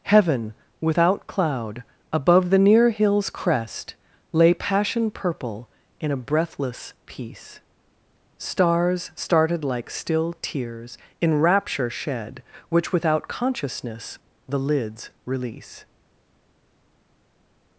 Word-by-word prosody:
Heaven, 155 Hz, -, +4 dB, 0.3 s
without 170 Hz, +4 st, +2 dB
cloud, 125 Hz, -, -2 dB, 0.3 s
above 175 Hz, +4 st, +5 dB
the 195 Hz, +1 st, +5 dB
near 220 Hz, +5 st, +7 dB
hill's 205 Hz, -2 st, +2 dB
crest, 125 Hz, -, -3 dB, 0.4 s
Lay 165 Hz, +1 st, +7 dB
passion 205 Hz, +5 st, 0 dB
purple 125 Hz, -, -5 dB, 0.3 s
in 155 Hz, -, -3 dB
a 140 Hz, -, -1 dB
breathless 145 Hz, -1 st, -3 dB
peace. -, -, -12 dB, 0.8 s
Stars 175 Hz, 0 st, +1 dB
started 160 Hz, -1 st, +1 dB
like 125 Hz, -3 st, -3 dB
still 165 Hz, +1 st, -2 dB
tears, 120 Hz, -3 st, -6 dB, 0.2 s
in 160 Hz, -3 st, +3 dB
rapture 170 Hz, -7 st, +2 dB
shed, 120 Hz, -3 st, -6 dB, 0.3 s
Which 170 Hz, 0 st, +1 dB
without 160 Hz, -4 st, +1 dB
consciousness 135 Hz, -, -5 dB, 0.3 s
the 140 Hz, +1 st, -2 dB
lids 135 Hz, -6 st, -3 dB
release. 125 Hz, -3 st, -7 dB
160 Hz, 100 wpm, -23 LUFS, 125-180 Hz, 0.8 s, near